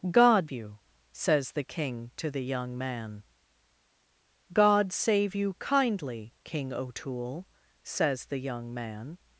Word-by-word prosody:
"God 220 -5 +8
you," 105 -5 -9 0.3
says 135 - +2
the 145 -3 -3
King 125 -7 -5
to 155 - -3
the 135 -2 -4
young 125 -1 -4
man. 115 -5 -6 1.3
"God 205 -2 +6
save 205 -1 +2
you 200 -1 0
kindly, 170 - 0
King 140 -5 -5
O'Toole," 130 +5 -6 0.4
says 135 -4 0
the 140 - -4
young 120 -3 -6
man. 120 +7 -8
135 Hz, 120 wpm, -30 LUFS, 120-185 Hz, 1.3 s, God